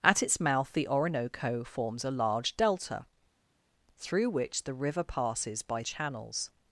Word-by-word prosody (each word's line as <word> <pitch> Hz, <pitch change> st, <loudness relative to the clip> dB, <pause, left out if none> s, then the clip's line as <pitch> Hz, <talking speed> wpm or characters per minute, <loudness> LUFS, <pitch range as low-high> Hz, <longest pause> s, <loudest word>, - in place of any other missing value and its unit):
At 195 Hz, +1 st, +8 dB
its -, -, +4 dB
mouth 135 Hz, -1 st, +2 dB
the 155 Hz, -3 st, +1 dB
Orinoco 120 Hz, -5 st, 0 dB
forms 115 Hz, 0 st, -4 dB
a 135 Hz, -, -1 dB
large 115 Hz, -2 st, +1 dB
delta, 210 Hz, -5 st, +1 dB, 0.9 s
through 215 Hz, +7 st, +1 dB
which -, -, -1 dB
the 135 Hz, -4 st, -6 dB
river 145 Hz, +6 st, -1 dB
passes 115 Hz, -6 st, -2 dB
by 115 Hz, 0 st, -3 dB
channels. 145 Hz, +4 st, -4 dB
135 Hz, 145 wpm, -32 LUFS, 120-155 Hz, 0.9 s, At